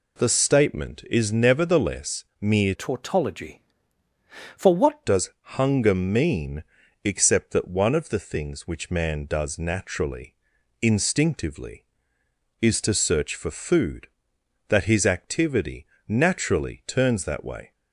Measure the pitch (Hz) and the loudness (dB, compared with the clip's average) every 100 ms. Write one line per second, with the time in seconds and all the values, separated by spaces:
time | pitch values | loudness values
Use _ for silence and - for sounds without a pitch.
0 | _ - 123 - - 143 147 - 67 69 | _ -2 0 2 4 4 4 0 -8 -10
1 | - 117 107 113 120 131 175 170 85 65 | -2 0 0 4 4 4 2 2 2 -4
2 | - - - _ 104 107 98 92 - 127 | -10 -10 -12 _ 2 2 2 0 -4 -6
3 | - 190 123 82 78 - _ _ _ _ | -2 0 0 -6 -14 -16 _ _ _ _
4 | _ _ _ - - - 196 175 294 - | _ _ _ -20 -20 2 4 6 2 2
5 | - 95 - _ - - 135 139 107 92 | 0 0 0 _ -12 -2 0 4 2 2
6 | 92 107 170 98 69 73 - _ _ _ | 0 0 0 -2 -4 -8 -12 _ _ _
7 | 104 95 - 95 _ - - 90 107 160 | -6 0 2 2 _ -4 -2 0 2 0
8 | - 104 - 80 73 73 - 82 - 87 | -4 -6 -6 -8 -6 -10 -10 -10 -4 -2
9 | 80 76 71 76 73 - 85 92 - - | -2 -4 -4 -4 -4 -6 -4 -6 -6 -4
10 | 78 64 - _ _ _ _ _ 113 107 | -4 -4 -16 _ _ _ _ _ 2 2
11 | - - 160 139 80 - 58 53 _ _ | 2 0 0 -2 -8 -8 -14 -16 _ _
12 | _ _ _ _ _ _ 113 107 - 101 | _ _ _ _ _ _ 2 2 -2 -2
13 | - 76 71 - 80 - - 175 92 62 | 2 0 0 -6 -8 -10 0 2 2 -6
14 | - _ _ _ _ _ _ 104 98 110 | -18 _ _ _ _ _ _ 0 4 2
15 | 101 90 _ - 165 127 73 64 _ _ | 2 0 _ -2 0 0 -4 -12 _ _
16 | - 110 170 180 - 87 65 - - - | -4 2 2 0 0 0 -2 -10 -6 0
17 | 127 110 - 73 64 55 - _ _ | 2 0 -4 -6 -8 -12 -14 _ _